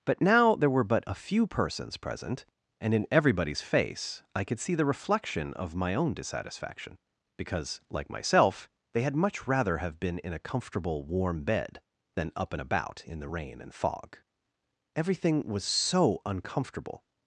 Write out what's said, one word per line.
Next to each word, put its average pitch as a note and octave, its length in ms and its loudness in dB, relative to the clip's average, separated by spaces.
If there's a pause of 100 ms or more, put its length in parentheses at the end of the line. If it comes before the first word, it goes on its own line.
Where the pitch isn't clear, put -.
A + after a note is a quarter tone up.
But - 160 0
now A3+ 340 6
there D3 140 4
were C3 140 4
but G#2+ 240 2
a G2 80 -4
few G#3+ 320 0
persons - 500 -2
present, - 480 -6 (340)
and A2 140 0
in A2 180 2
everybody's F#2 500 4
face - 640 -2 (120)
I G2+ 80 0
could A#2 160 -4
see - 160 -2
the D#3 100 2
reflection C#3 720 -2
of E2+ 200 -4
my F2+ 180 0
own C#3+ 200 0
dissatisfaction, - 840 -8 (420)
because, E2+ 520 -6
like D2 200 -4
myself, B2 600 4 (240)
they A#2 100 2
had C#3 120 0
much F#3 320 0
rather B2 300 2
have E2 220 -4
been F2 200 -2
in F2+ 140 -6
a E2+ 60 -6
comfortable, E2+ 640 -4
warm E2+ 400 0
bed F2 360 -2 (360)
than D#2+ 200 -2
up - 180 -2
and D#2 80 -4
about C2+ 460 -2
in D#2+ 140 -8
the C#2+ 80 -8
rain C#2+ 340 -8
and - 140 -14
fog. - 440 -4 (800)
Everything E3 500 0
was G2+ 180 -2
so - 600 2
uncomfortable. - 800 -4 (240)